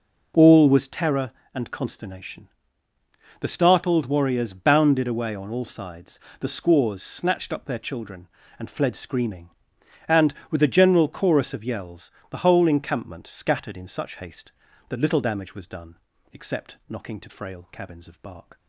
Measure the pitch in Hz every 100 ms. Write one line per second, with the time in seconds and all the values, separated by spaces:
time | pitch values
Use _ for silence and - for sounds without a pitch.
0 | _ _ _ 160 160 160 147 135 - -
1 | 165 139 127 _ _ 135 120 - 123 -
2 | 101 92 - - - _ _ _ _ _
3 | _ _ _ _ - - 175 180 180 170
4 | 131 143 135 123 117 95 151 151 151 131
5 | 123 117 113 104 98 123 120 - 95 85
6 | 87 - - - 170 - - 160 117 98
7 | - - 180 175 - 160 - 120 - 123
8 | 104 90 92 _ _ _ 117 - 135 113
9 | - 127 120 90 85 _ _ _ _ _
10 | - 165 156 - - 147 143 180 185 180
11 | 151 - 190 151 123 110 113 110 90 87
12 | - _ _ - 180 175 170 147 - 131
13 | - 85 - - - 139 - 95 90 -
14 | - - 90 - - _ _ _ _ 117
15 | 147 151 117 101 92 101 87 87 85 82
16 | _ _ _ - - 127 - - _ 107
17 | - 107 - - 98 92 87 - 98 85
18 | 87 87 101 87 _ -